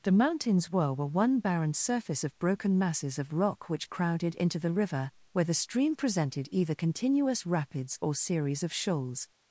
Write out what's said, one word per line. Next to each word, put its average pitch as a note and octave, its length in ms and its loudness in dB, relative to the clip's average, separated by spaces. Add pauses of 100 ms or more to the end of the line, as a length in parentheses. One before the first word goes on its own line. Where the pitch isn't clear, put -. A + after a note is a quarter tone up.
The G3 80 2
mountains G#3+ 600 4
were D#3 240 2
were C#3+ 100 -2
one G#3+ 340 2
barren E3 360 0
surface - 480 -2
of D3 160 -6
broken G3 360 2
masses D#3+ 440 0
of C#3+ 120 -4
rock F3+ 380 0
which D#3 220 -4
crowded E3+ 420 -2
into F3 240 0
the E3 160 -2
river, D#3+ 380 -2 (220)
where F3 120 2
the E3 80 0
stream C#4+ 420 0
presented D3+ 560 -2
either F3 220 0
continuous B3+ 720 0
rapids D3+ 560 -4
or D3+ 140 0
series C#3+ 480 0
of E3 100 -4
shoals. C3 560 -2 (220)